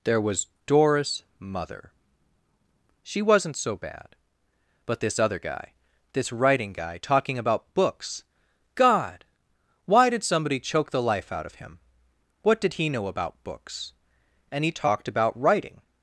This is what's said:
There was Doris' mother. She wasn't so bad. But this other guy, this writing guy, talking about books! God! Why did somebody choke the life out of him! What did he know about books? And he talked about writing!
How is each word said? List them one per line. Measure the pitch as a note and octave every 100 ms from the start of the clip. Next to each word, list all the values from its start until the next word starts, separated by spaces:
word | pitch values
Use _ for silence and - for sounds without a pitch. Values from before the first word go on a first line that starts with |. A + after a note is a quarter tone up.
There | - A#2
was | G#2 G2 - _
Doris' | - C#3+ D3+ D3 C#3+ - _ _
mother. | G2 F#2 F2 - - _ _ _ _ _ _ _ _ _ _ _
She | - G3+
wasn't | G#3+ G#3 E3+
so | - -
bad. | G2 D#2 - - _ _ _ _ _ _ _
But | - A#2
this | A2 A2+
other | A2 F#2
guy, | E2 C2+ - _ _ _ _
this | C#3 B2
writing | A#2 C3 C3+ G#2
guy, | F2+ E2 E2+
talking | - C3+ - B2+
about | A#2 G#2+ _
books! | - F#3 - - - _ _ _ _ _
God! | - B3+ G#3 G#2 F#2+ _ _ _ _ _ _
Why | - A3 B3+
did | A#3
somebody | - E3 D3+ C3+
choke | - D#3+ D3
the | C3
life | A#2+ G2+ -
out | F2
of | D#2+
him! | - F2+ E2+ _ _ _ _ _ _
What | G#3+ A3
did | F#3+
he | - D#3
know | C3 G2
about | F#2 E2+ _
books? | - C#2+ - - - _ _ _ _ _ _
And | C#3+
he | D#3+
talked | - C3+ G#2 -
about | A2 A2+ A#2
writing! | D3 G3+ - - _ _